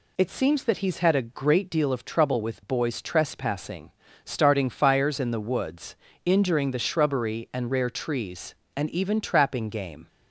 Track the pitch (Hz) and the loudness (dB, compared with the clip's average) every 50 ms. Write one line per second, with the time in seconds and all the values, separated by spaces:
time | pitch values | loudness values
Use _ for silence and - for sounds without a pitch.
0 | _ _ _ - 185 185 - - 262 277 302 277 - - 202 - 202 190 165 - | _ _ _ -2 -2 -2 0 0 2 2 2 2 2 0 -2 0 0 -2 -2 2
1 | 175 170 147 139 120 117 - - 135 147 151 190 202 - - 160 151 135 131 120 | 2 4 4 2 0 -4 -10 -2 2 4 4 2 2 0 -2 0 0 0 -2 -4
2 | - - - - 156 139 135 117 107 113 110 - - - 135 123 120 120 - - | -6 -4 2 2 2 2 2 -2 -2 -4 -6 -8 -6 -4 0 0 0 0 -2 -6
3 | - - - 160 156 - - - 135 117 101 92 - - 95 82 76 82 _ _ | -12 0 0 0 0 0 -6 -4 -4 -4 -4 -4 -6 -10 -12 -12 -12 -18 _ _
4 | _ - - - _ - - - 156 143 143 139 135 123 - - 151 139 135 135 | _ -20 -20 -20 _ -14 -2 4 4 4 4 4 2 0 0 2 2 4 4 4
5 | 139 147 139 - 131 120 117 110 104 110 127 117 95 80 85 85 - - - _ | 0 0 -2 -2 -2 -2 -2 -4 -4 -2 -2 -2 -2 -4 -8 -14 -18 -18 -18 _
6 | _ - _ _ _ 175 185 202 202 180 170 147 139 139 123 123 - - - 170 | _ -20 _ _ _ 2 2 2 4 2 2 2 0 0 -2 -2 -4 -2 0 0
7 | 151 147 139 127 117 110 110 113 110 _ - 127 123 120 135 131 127 123 _ - | 2 2 2 0 0 -2 -2 -4 -6 _ -6 -4 -2 0 0 0 0 -2 _ -6
8 | - - 151 131 107 90 90 - - - - _ _ _ _ 135 151 - - 175 | -6 -4 -4 -2 -4 -4 -8 -12 -14 -16 -18 _ _ _ _ -4 -4 -2 -2 -2
9 | 190 180 214 220 - - - 160 143 - - 123 110 107 98 107 95 87 76 73 | -2 0 0 -2 -2 2 4 4 4 4 0 -4 -4 -4 -4 -6 -8 -8 -10 -14
10 | 82 _ _ _ _ _ | -18 _ _ _ _ _